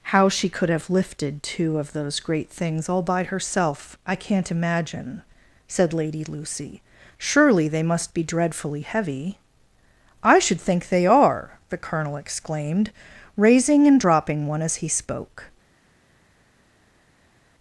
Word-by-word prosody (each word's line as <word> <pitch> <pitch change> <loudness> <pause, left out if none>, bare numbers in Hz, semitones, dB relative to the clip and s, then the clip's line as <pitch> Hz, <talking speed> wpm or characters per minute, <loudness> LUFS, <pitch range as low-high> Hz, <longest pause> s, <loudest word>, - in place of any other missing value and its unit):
"How 195 -1 +5
she 195 0 0
could 180 0 -2
have 165 +1 -2
lifted 150 -6 -3
two 160 -3 -3
of 145 -1 -6
those 150 -1 -4
great 160 -2 -5
things 160 -2 -5
all 180 +1 0
by 185 +1 -1
herself, 180 -4 -3
I 185 - -1
can't 190 0 -2
imagine," 170 -2 -4 0.5
said 175 -3 0
Lady 155 -1 -4
Lucy. 155 -1 -10 0.4
"Surely 250 - +5
they 160 +1 -2
must 170 0 -2
be 170 - -1
dreadfully 160 -2 -3
heavy?" 175 0 -5 0.9
"I 350 - +8
should 200 - +1
think 175 -2 -2
they 180 -2 +2
are!" 280 +9 +4
the - - -6
Colonel 155 -3 -5
exclaimed, 155 +7 -4 0.5
raising 255 +7 +6
and 275 -2 +7
dropping 155 -5 +2
one 150 +1 -4
as 160 0 -1
he 165 - -7
spoke. - - -5
170 Hz, 135 wpm, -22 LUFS, 155-190 Hz, 0.9 s, I